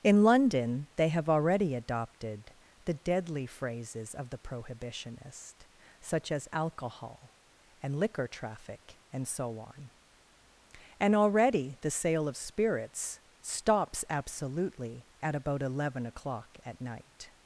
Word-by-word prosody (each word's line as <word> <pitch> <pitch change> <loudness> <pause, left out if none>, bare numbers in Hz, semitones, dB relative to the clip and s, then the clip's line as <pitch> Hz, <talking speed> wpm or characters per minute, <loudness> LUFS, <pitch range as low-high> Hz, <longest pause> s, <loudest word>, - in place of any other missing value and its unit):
In 205 0 +9
London 145 - +6
they 160 0 +5
have 165 0 0
already 165 +1 +5
adopted 115 -2 -6 0.3
the 175 - +1
deadly 170 -2 -1
phrases 115 -3 -7
of 140 -4 -9
the - - -7
prohibitionist, 120 +1 -11 0.3
such 160 0 -2
as 145 -4 -2
"alcohol" 160 -8 -6 0.5
and 140 +1 -3
"liquor 155 - 0
traffic" 110 -2 -12 0.2
and 130 0 -4
so 120 -4 -3
on: 120 +4 -16 1.1
and 205 +2 +6
already 210 - +5
the 150 - -1
"sale 160 -1 +2
of 140 - -4
spirits" 220 - -1 0.2
stops 210 -6 +2
absolutely 140 -4 -4 0.2
at 155 -1 -1
about 145 0 -2
eleven 135 -2 -2
o'clock 120 0 -9
at 120 0 -12
night. 120 -3 -11
140 Hz, 120 wpm, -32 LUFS, 120-165 Hz, 1.1 s, In